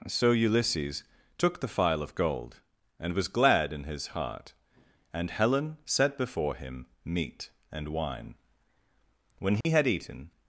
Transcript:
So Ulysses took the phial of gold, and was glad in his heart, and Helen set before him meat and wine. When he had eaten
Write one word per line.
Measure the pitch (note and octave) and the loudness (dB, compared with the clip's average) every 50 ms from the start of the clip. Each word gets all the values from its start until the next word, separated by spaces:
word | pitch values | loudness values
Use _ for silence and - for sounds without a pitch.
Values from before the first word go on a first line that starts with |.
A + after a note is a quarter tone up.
| - | -8
So | - - - B2 A#2+ | -6 -2 4 4 6
Ulysses | A#2+ A2+ A2+ A2 G#2+ A#2+ A#2 - - E2 C#2+ C#2+ C#2+ - - _ _ _ _ _ _ | 6 6 6 4 4 4 2 2 -2 -2 -2 -4 -6 -10 -14 _ _ _ _ _ _
took | - - F3 F3 - | 2 2 2 2 -2
the | - | -8
phial | A2+ - - F#2 E2+ D#2+ D2+ | -4 0 2 2 2 2 0
of | D2+ C#2 - | -2 -6 -2
gold, | - F2 D#2+ C#2+ B1 A#1+ A#1 G#1+ - _ _ _ _ _ _ _ _ | 0 0 0 0 -2 -6 -10 -16 -20 _ _ _ _ _ _ _ _
and | - F2 F2 | -6 -2 -2
was | G2 F2 | -2 -2
glad | - - A#2 B2+ C3+ A2+ E2+ D#2 C#2+ | -2 0 4 4 6 4 4 2 -2
in | D2 D2 C#2+ | -4 -8 -8
his | D2 D2+ C#2+ - | -8 -8 -8 -10
heart, | - - E2+ C#2+ A#1 A1 G1+ - - _ _ _ _ _ _ _ _ _ _ _ _ - | -8 -6 -6 -6 -6 -6 -12 -16 -20 _ _ _ _ _ _ _ _ _ _ _ _ -6
and | E2+ F2 E2+ | -6 -4 -4
Helen | - - A2 A#2+ C3 C#3 D3+ D#3 D#3 - _ | 0 2 2 2 2 0 -2 -4 -10 -12 _
set | - - - C3+ C#3+ - | -6 0 2 2 2 2
before | - B2+ A#2 - E2+ D2+ D2 C2 | -2 -6 -4 -2 -2 -2 -2 -2
him | - C2+ B1+ B1+ B1+ B1+ _ _ _ _ | -4 -8 -10 -10 -10 -12 _ _ _ _
meat | D2+ E2+ F2 D#2+ B1+ - - - - _ _ _ _ | -2 0 0 -2 -2 -6 -14 -18 -18 _ _ _ _
and | - D#2 D2+ D2+ | -10 -8 -6 -4
wine. | D2+ D#2+ D#2+ D2 B1+ A1+ A1+ A1 - _ _ _ _ _ _ _ _ _ _ _ _ _ _ _ _ _ _ _ _ _ | -4 -2 -2 -4 -4 -8 -10 -14 -16 _ _ _ _ _ _ _ _ _ _ _ _ _ _ _ _ _ _ _ _ _
When | F#2+ G2 G#2 | 0 2 2
he | G#2 - E3 | 2 2 4
had | D#3+ D#3 C#3 | 4 4 4
eaten | C3 G2+ D#2 - - - B1 C#2+ E2 _ _ _ | 4 2 0 -4 -10 -12 -14 -14 -16 _ _ _